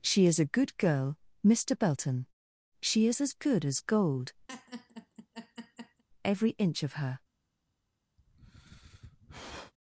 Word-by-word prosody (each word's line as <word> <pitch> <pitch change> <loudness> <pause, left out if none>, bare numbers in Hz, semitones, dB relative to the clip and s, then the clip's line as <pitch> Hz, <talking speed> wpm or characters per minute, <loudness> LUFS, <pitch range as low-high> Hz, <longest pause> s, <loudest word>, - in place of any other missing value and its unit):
"She 195 -3 +5
is 170 -2 +4
a 155 -3 +2
good 255 - 0
girl, 145 -5 0 0.2
Mister 230 +5 +4
Belton." 140 - -1 0.6
"She 220 0 +3
is 240 +4 +1
as 285 -1 -2
good 250 - 0
as 140 -2 -1
gold, 150 - 0 1.9
every 205 +3 +1
inch 175 -9 -2
of 140 - -6
her." 130 -4 -6
175 Hz, 105 wpm, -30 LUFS, 140-225 Hz, 1.9 s, She